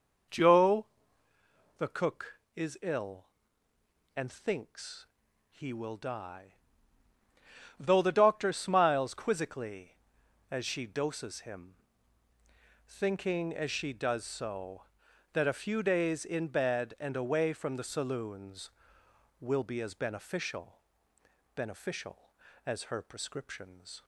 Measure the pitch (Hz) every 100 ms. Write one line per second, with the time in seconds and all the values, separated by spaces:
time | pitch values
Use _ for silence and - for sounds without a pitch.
0 | _ _ _ - 170 175 185 214 - _
1 | _ _ _ _ _ _ _ _ 156 -
2 | 165 - - - _ - 160 - 185 139
3 | 101 95 _ _ _ _ _ _ _ _
4 | _ - 131 - - 170 - - - -
5 | - _ _ _ _ - 143 117 113 110
6 | 127 117 92 92 95 _ _ _ _ _
7 | _ _ _ _ - - - - 147 190
8 | 180 180 214 208 196 - - 185 165 139
9 | 131 - - 175 160 139 110 98 92 _
10 | _ _ _ _ _ 131 117 - 117 139
11 | 147 - 113 - 120 95 90 95 _ _
12 | _ _ _ _ _ _ _ _ _ -
13 | 196 196 196 175 170 165 151 - 147 117
14 | 127 117 - - 113 98 92 95 - _
15 | _ _ _ 160 143 135 - 220 196 175
16 | 170 160 - 165 160 139 127 120 120 -
17 | 143 131 123 156 160 151 147 131 - 160
18 | 131 127 110 98 98 95 - _ - -
19 | _ _ _ _ 123 135 120 120 110 -
20 | 120 104 - 180 - 95 - _ _ _
21 | _ _ _ _ _ - 113 98 - -
22 | - - _ _ - - - 113 - 113
23 | - - - 143 - - 95 92 90 -